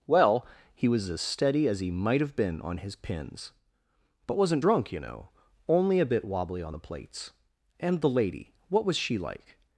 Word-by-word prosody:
"Well, - - +6 0.3
he - - 0
was 115 -6 +1
as 80 -2 -5
steady 145 +1 +2
as 100 - -1
he 90 -1 -3
might 110 +10 +1
have 145 -1 -2
been 85 - -1
on 90 +1 -6
his 100 +1 -10
pins. 80 -10 -9 0.8
But - - -3
wasn't 170 -8 +3
drunk, - - +3
you - - -6
know. - - -13 0.4
Only 185 +3 +5
a 170 - +4
bit 120 -4 0
wobbly 90 -3 -4
on 80 -1 -10
the 75 0 -11
plates." 85 - -11 0.5
"And 175 0 0
the 150 - +4
lady; 115 -8 -1 0.2
what 215 +2 +2
was 180 -5 +2
she 115 - 0
like?" 90 - -10
115 Hz, 195 wpm, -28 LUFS, -, 0.8 s, Well